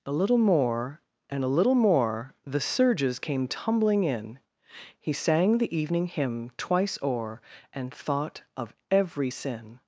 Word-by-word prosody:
A 140 Hz, -, -7 dB
little 195 Hz, +11 st, +3 dB
more, 140 Hz, -, +2 dB, 0.3 s
and 140 Hz, -1 st, -3 dB
a 130 Hz, +1 st, 0 dB
little 190 Hz, -, +4 dB
more, 135 Hz, -, +2 dB
The 145 Hz, +1 st, -3 dB
surges 140 Hz, -, +2 dB
came 135 Hz, -4 st, -2 dB
tumbling 215 Hz, -, +1 dB
in, 120 Hz, -5 st, -4 dB, 0.6 s
He 150 Hz, -, -3 dB
sang 170 Hz, +10 st, +3 dB
the 235 Hz, -8 st, -1 dB
evening 170 Hz, +3 st, 0 dB
hymn 125 Hz, -8 st, -3 dB
twice 185 Hz, +2 st, 0 dB
o'er, 115 Hz, -4 st, -3 dB, 0.3 s
And 130 Hz, 0 st, -7 dB
thought 145 Hz, +1 st, -4 dB, 0.2 s
of 120 Hz, -3 st, -7 dB, 0.2 s
every 180 Hz, -9 st, +2 dB
sin! 120 Hz, -3 st, -7 dB
145 Hz, 145 wpm, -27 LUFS, 125-185 Hz, 0.6 s, little